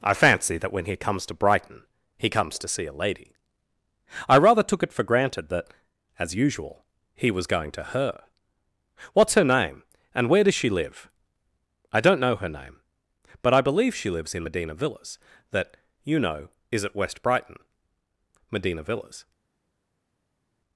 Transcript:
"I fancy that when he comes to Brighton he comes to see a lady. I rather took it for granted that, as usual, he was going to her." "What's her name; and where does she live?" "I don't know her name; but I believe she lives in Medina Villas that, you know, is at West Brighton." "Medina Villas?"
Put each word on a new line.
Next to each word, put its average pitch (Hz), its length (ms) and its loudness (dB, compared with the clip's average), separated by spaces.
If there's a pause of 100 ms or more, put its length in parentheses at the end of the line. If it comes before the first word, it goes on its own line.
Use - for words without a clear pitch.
"I 101 100 2
fancy 98 440 4
that 95 140 -6
when 95 140 -4
he 98 100 -4
comes 98 320 -4
to - 60 -14
Brighton - 500 0 (320)
he 113 140 -4
comes 92 280 -2
to 92 100 -10
see - 180 -6
a 71 60 -12
lady. 87 420 -6 (920)
I 135 100 8
rather 208 260 6
took - 200 -2
it - 80 -6
for 117 120 -4
granted 117 460 0
that, 87 180 -4 (500)
as 85 180 -6
usual, 110 480 -4 (300)
he 120 180 0
was 92 140 -4
going 80 260 -2
to 85 120 -12
her." - 380 -6 (920)
"What's 214 200 4
her 202 100 6
name; 120 380 0 (320)
and 123 160 0
where 196 140 4
does 196 100 4
she - 160 -2
live?" 87 400 -4 (840)
"I 110 80 2
don't 160 200 4
know 123 180 0
her 95 100 -8
name; 71 320 -14 (600)
but 123 120 4
I 135 60 6
believe 170 340 0
she - 160 -6
lives 82 240 -6
in 85 120 -6
Medina 80 320 -6
Villas 120 420 -8 (320)
that, - 260 -4 (280)
you 151 160 0
know, 78 300 -4 (200)
is 104 140 -2
at 101 120 -8
West - 280 -6
Brighton." - 340 -2 (960)
"Medina 92 320 -4
Villas?" - 420 -10 (1500)